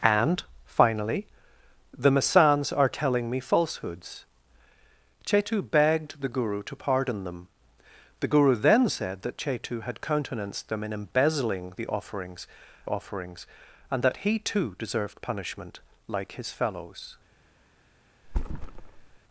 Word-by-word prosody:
And, 115 Hz, +11 st, +4 dB, 0.2 s
finally, 110 Hz, -, +3 dB, 0.7 s
the 140 Hz, +2 st, +5 dB
masands 145 Hz, +1 st, +5 dB
are 140 Hz, -2 st, +5 dB
telling 125 Hz, -5 st, -1 dB
me 130 Hz, +2 st, -1 dB
falsehoods.' 130 Hz, -, -2 dB, 1.0 s
Chetu 205 Hz, +1 st, +2 dB
begged 155 Hz, -1 st, +3 dB
the 135 Hz, -, -2 dB
Guru 110 Hz, -5 st, -2 dB
to -, -, -9 dB
pardon 130 Hz, -7 st, -1 dB
them. 90 Hz, -1 st, -10 dB, 0.7 s
The -, -, +1 dB
Guru 145 Hz, -3 st, +6 dB
then 215 Hz, -, +6 dB
said 95 Hz, -, -4 dB
that 120 Hz, -, -6 dB
Chetu 120 Hz, -5 st, -4 dB
had 120 Hz, 0 st, -8 dB
countenanced 130 Hz, -10 st, -3 dB
them 110 Hz, -1 st, -3 dB
in 110 Hz, 0 st, -5 dB
embezzling 105 Hz, -, 0 dB
the -, -, -6 dB
offerings 90 Hz, -3 st, -6 dB, 0.4 s
offerings, 90 Hz, -3 st, -7 dB, 0.4 s
and 130 Hz, -2 st, -1 dB
that 130 Hz, -, +3 dB
he 215 Hz, +2 st, +1 dB
too 205 Hz, -3 st, -1 dB
deserved 105 Hz, -2 st, -4 dB
punishment -, -, -7 dB, 0.3 s
like -, -, -5 dB
his -, -, -7 dB
fellows. -, -, -5 dB
125 Hz, 120 wpm, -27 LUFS, 105-150 Hz, 1.0 s, Guru